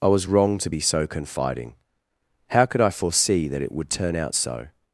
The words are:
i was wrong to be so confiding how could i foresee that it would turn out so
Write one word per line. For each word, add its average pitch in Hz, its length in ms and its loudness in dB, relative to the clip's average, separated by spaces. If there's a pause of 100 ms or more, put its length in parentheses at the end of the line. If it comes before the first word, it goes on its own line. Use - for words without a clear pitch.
i 98 40 4
was 98 180 4
wrong 101 360 2
to 85 120 -6
be 80 140 -4
so 78 260 0
confiding 65 680 -6 (760)
how 123 160 6
could 120 160 0
i 104 80 6
foresee 85 580 0
that 69 140 -4
it - 100 -6
would 73 180 -6
turn 87 240 -2
out 80 220 -4
so 60 400 -6 (200)